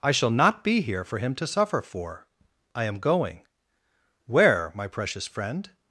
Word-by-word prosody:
I 140 - +4
shall 125 -3 +3
not 210 - +4
be 220 +1 +3
here 95 - -4
for 115 +4 -7
him 125 +3 -3
to 165 +5 -5
suffer 205 0 0
for; 85 -3 -12 0.5
I 115 - -3
am 105 -2 -5
going" - - -1 0.8
"Where, - - +5
my - - -7
precious - - -6
friend?" 190 - -7
130 Hz, 175 wpm, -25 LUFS, -, 0.8 s, Where